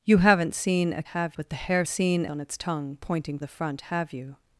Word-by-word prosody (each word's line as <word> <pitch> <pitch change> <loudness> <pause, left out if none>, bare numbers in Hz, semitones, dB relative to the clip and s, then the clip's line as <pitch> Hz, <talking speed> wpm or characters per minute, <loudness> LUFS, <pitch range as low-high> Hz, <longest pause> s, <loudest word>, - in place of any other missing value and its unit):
"You 215 -1 +8
haven't 185 -4 +6
seen 180 -3 +1
a 155 - -5
have 170 -3 -4
with 155 0 -8
the 155 - -6
hair 180 +5 +1
seen 180 -2 +1
on 145 0 -6
its 145 - -6
tongue 145 -5 -5
pointing 155 -4 -4
the 145 - -8
front, 145 -1 -6
have 170 -3 -4
you?" 135 +1 -11
165 Hz, 220 wpm, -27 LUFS, 145-175 Hz, -, You